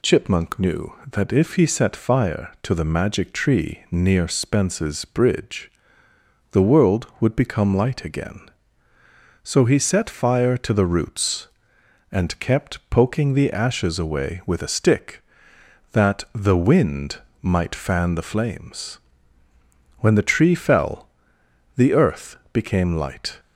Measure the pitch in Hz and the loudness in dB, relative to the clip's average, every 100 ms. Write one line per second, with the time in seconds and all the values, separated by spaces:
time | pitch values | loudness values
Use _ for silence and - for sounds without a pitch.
0 | - 165 - 90 82 - 92 80 - - | 2 0 2 -2 -2 -2 -2 -2 -10 -16
1 | 139 - 98 123 170 - 160 - 110 - | -8 -4 0 0 0 2 0 2 -2 -2
2 | - 131 98 - 64 - - 85 78 80 | -2 0 0 -4 -12 -16 -4 -2 0 0
3 | 101 101 90 - - 117 76 71 _ 87 | -2 -2 -6 -4 0 0 0 -10 _ 0
4 | 92 92 85 - - 107 92 - 78 73 | 2 2 0 -4 -2 0 0 -2 -6 -6
5 | - - 120 - - - - _ _ _ | -8 2 2 2 -8 -16 -16 _ _ _
6 | _ _ _ _ _ 98 95 156 104 107 | _ _ _ _ _ 2 4 6 4 2
7 | - _ 113 - 127 - 101 95 117 131 | -4 _ -2 0 -2 0 0 0 -2 -4
8 | 78 - - - - _ _ _ _ _ | -10 -10 -12 -16 -20 _ _ _ _ _
9 | _ _ _ _ - 143 120 139 - 190 | _ _ _ _ 0 2 4 2 2 -2
10 | 226 - 123 123 123 127 - 104 90 85 | -2 -4 0 2 0 -2 0 0 2 0
11 | - - - - - _ _ _ _ _ | -2 -6 -6 -6 -12 _ _ _ _ _
12 | _ 98 85 - - 135 - - _ - | _ -4 -2 -4 -2 -2 -2 -20 _ 2
13 | 123 - 143 135 139 - 120 - 90 82 | 4 2 0 2 0 0 -2 -2 -4 -2
14 | 80 73 67 90 - 85 - - - 139 | -4 -4 -4 -6 -4 -4 -4 0 2 2
15 | - - _ _ _ _ _ _ _ 113 | -2 -20 _ _ _ _ _ _ _ 2
16 | 101 101 - 117 101 92 90 175 98 69 | 2 0 -8 -4 2 2 4 4 2 -4
17 | 69 - _ _ 92 87 85 - - 90 | -8 -12 _ _ -2 -2 -2 -8 -4 -2
18 | 87 82 - 107 117 - - - - - | 0 -2 -4 -4 -4 -8 -16 -16 -16 -18
19 | _ _ _ _ _ _ _ _ _ _ | _ _ _ _ _ _ _ _ _ _
20 | 113 104 - - 165 175 - 113 - - | 2 4 2 2 2 2 2 2 2 -8
21 | - _ _ _ _ _ _ - 127 143 | -14 _ _ _ _ _ _ 2 2 4
22 | 113 - - - _ 113 - 95 90 82 | 2 -2 -18 -20 _ -6 -2 0 0 -2
23 | 69 - - - _ | -4 -8 -14 -14 _